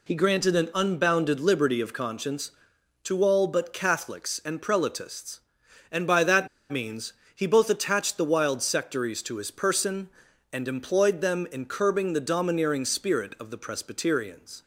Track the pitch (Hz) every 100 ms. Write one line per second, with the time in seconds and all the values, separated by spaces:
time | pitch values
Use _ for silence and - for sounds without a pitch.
0 | - 170 190 190 185 175 165 185 196 175
1 | 175 170 151 139 165 170 143 120 113 -
2 | 120 113 143 143 - _ _ _ _ _
3 | - 190 196 196 190 180 170 - 190 165
4 | - 90 - - 151 160 - 202 131 -
5 | - - - - _ _ _ - _ 165
6 | 180 175 165 190 190 _ _ 139 110 110
7 | 113 _ _ - 190 220 220 202 - 202
8 | - - 156 160 151 131 - 156 - 131
9 | 120 107 - 113 101 - 196 190 - 95
10 | 98 _ _ _ _ 131 127 131 131 185
11 | 202 175 185 180 175 131 127 - 202 196
12 | 190 156 131 170 180 170 156 143 127 -
13 | 196 143 98 - 110 117 - 104 - -
14 | 165 143 101 82 - -